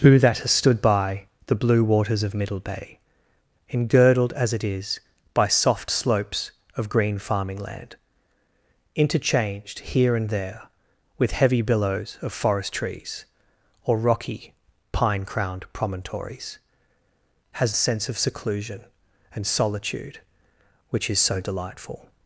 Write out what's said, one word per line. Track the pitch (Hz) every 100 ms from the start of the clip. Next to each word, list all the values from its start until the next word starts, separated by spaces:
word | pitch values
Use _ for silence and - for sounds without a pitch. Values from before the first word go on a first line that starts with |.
Who | 139 135
that | 123 110
has | -
stood | - 135 113
by | 113 101 95 98 - _
the | -
blue | 107 120 117
waters | 110 107 104 107
of | 104
Middle | 104 101 98
Bay, | 98 95 - - _ _ _ _ _ _ _
engirdled | 123 120 127 127 127 123
as | - 120
it | 110
is | 107 98 98 - _ _ _
by | - 101
soft | - 135 113 -
slopes | - 127 104 101 - - _ _
of | - 107
green | 120 104 101
farming | - 101 95 98
land, | 101 98 - - _ _ _ _ _ _ _ _ _ -
interchanged | 151 151 - 135 107 101 - -
here | - 131 123 117
and | 110
there | 104 92 - - _ _ _ _ -
with | 131
heavy | - 131 123
billows | 110 110 98 98 104 -
of | 139
forest | - 113 101 98
trees, | - 98 87 - - - _ _ _ _ _
or | - 110
rocky, | 117 113 - 110 - _ _ _ _
pine | - 113 101 95
crowned | - 95 92 -
promontories, | - 104 92 92 101 90 - - - _ _ _ _ _ _ _ _ _ -
has | 120
sense | - - 110 -
of | 113
seclusion | - - 117 104 107 98 - _ _ _ _
and | -
solitude | 101 - 110 104 - 113 123 - _ _ _ _ _ _ _
which | 110 -
is | 101
so | - 95
delightful? | 92 95 92 - - - - _